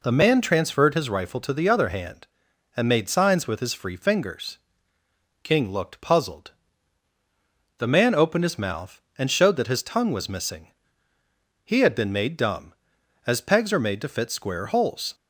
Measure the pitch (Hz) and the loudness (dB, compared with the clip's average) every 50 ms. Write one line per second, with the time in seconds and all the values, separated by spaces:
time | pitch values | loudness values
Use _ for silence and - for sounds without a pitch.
0 | - 127 117 143 180 226 262 254 226 - 175 160 170 - - - 143 151 - 165 | -2 0 2 4 4 6 4 2 2 2 2 2 2 0 2 4 4 4 4 0
1 | 151 123 101 95 92 - - 123 - - 135 147 165 196 233 214 139 92 90 95 | -2 -2 -2 -4 -4 -4 -8 -8 -6 -4 -4 0 2 2 2 2 2 -2 -2 -6
2 | 87 85 - _ - _ _ _ _ _ _ _ _ _ _ - 117 120 123 113 | -8 -10 -14 _ -20 _ _ _ _ _ _ _ _ _ _ -2 2 2 2 2
3 | 98 - - 180 190 202 190 175 - - 110 - 127 120 - - - 95 90 90 | 2 0 0 2 4 4 2 2 0 -4 -6 -4 -4 -6 -6 -8 -8 -10 -10 -2
4 | - 196 214 196 127 95 82 - - - - _ _ _ _ _ _ _ _ _ | 0 0 0 0 -2 -6 -10 -10 -14 -14 -16 _ _ _ _ _ _ _ _ _
5 | _ _ _ _ _ _ _ _ _ - 156 156 123 95 95 101 87 - - _ | _ _ _ _ _ _ _ _ _ 0 0 0 0 -2 -4 -6 -6 -6 -12 _
6 | - - 165 170 117 92 76 76 _ - _ _ _ _ _ _ _ _ _ _ | 0 2 2 2 2 -2 -12 -16 _ -20 _ _ _ _ _ _ _ _ _ _
7 | _ _ _ _ _ _ _ _ _ _ _ _ _ _ _ _ 117 117 135 175 | _ _ _ _ _ _ _ _ _ _ _ _ _ _ _ _ -2 2 4 4
8 | 226 247 226 147 156 160 - 170 175 170 - - 104 92 85 80 90 - - _ | 4 4 4 4 4 4 2 -2 -2 -2 -2 -4 -6 -6 -6 -8 -10 -14 -18 _
9 | _ _ _ - 131 135 - - 170 202 190 135 113 117 131 123 - - - 233 | _ _ _ -6 -4 -2 2 4 4 4 4 2 -2 -2 -2 -4 -4 -4 -2 -2
10 | 247 220 135 95 - - 98 90 - - - 82 80 _ _ _ _ _ _ _ | -2 0 -2 -4 -6 -6 -8 -8 -8 -8 -10 -10 -18 _ _ _ _ _ _ _
11 | _ _ _ _ _ _ _ _ _ _ _ _ _ - 220 254 262 180 104 - | _ _ _ _ _ _ _ _ _ _ _ _ _ -2 2 4 4 4 2 0
12 | 110 98 98 101 104 139 170 - 120 107 92 76 - - _ _ _ _ _ _ | -2 0 0 0 -2 -2 -2 0 0 0 0 -4 -10 -16 _ _ _ _ _ _
13 | _ _ _ _ _ - 120 120 - - 196 220 233 202 214 170 117 104 101 101 | _ _ _ _ _ -4 -2 -2 0 2 2 2 2 0 -2 0 0 -2 -2 -4
14 | - - - 117 117 - - - - 101 90 85 98 - - 240 226 127 - - | -6 -8 -6 -6 -6 -6 -8 -8 -6 -6 -6 -6 -6 -2 -2 0 0 -2 -4 -6
15 | - - - _ _ | -10 -10 -12 _ _